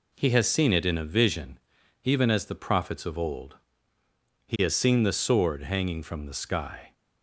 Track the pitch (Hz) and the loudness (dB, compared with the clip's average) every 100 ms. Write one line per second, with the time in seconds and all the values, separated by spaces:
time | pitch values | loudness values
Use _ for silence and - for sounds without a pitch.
0 | _ - 135 120 107 - 147 90 90 82 | _ -2 2 4 2 2 4 4 2 -2
1 | 78 98 113 85 67 65 _ _ _ _ | 0 2 2 0 -10 -16 _ _ _ _
2 | 131 135 123 107 - 90 - 98 - 78 | -2 2 2 2 -2 -10 0 0 0 -8
3 | 87 80 82 67 67 - _ _ _ _ | -6 -4 -4 -4 -12 -20 _ _ _ _
4 | _ _ _ _ _ 117 90 - 127 123 | _ _ _ _ _ -2 0 2 2 4
5 | 107 90 - 120 87 71 69 95 92 80 | 2 0 2 2 2 -2 -4 -2 -2 -4
6 | - 80 71 69 - 85 69 - - _ | -6 -8 -8 -10 -6 -6 -6 -14 -18 _
7 | _ _ | _ _